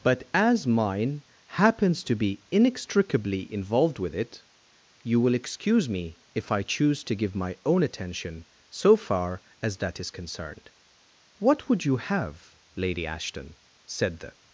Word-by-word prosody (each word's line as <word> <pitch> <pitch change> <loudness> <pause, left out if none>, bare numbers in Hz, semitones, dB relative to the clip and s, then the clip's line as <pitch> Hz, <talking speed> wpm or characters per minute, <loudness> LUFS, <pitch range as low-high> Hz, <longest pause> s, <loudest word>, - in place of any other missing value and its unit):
But 130 0 +2
as 220 - +4
mine 115 +4 0 0.2
happens 205 -4 +3
to 120 - +1
be 100 -2 -2
inextricably 195 - +2
involved 110 - +1
with 90 -5 -4
it, - - -6 0.6
you 120 0 +2
will 125 +1 +4
excuse 180 - +1
me 85 -4 -6
if - - -5
I 105 - +2
choose 145 +5 +1
to 115 - -1
give 105 -2 -3
my 90 -2 -4
own 165 +4 +4
attention 90 - -6 0.2
so 210 +3 +7
far 90 - -3 0.2
as 105 -4 -2
that 95 -4 -5
is 90 - -5
concerned." 85 -3 -11 0.7
"What 280 +8 +3
would 235 -10 +2
you 135 -3 +2
have, 90 - -4 0.2
Lady 90 -2 -2
Ashton?" 80 0 -7 0.3
said 80 - -3
the - - -15
115 Hz, 150 wpm, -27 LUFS, -, 0.7 s, so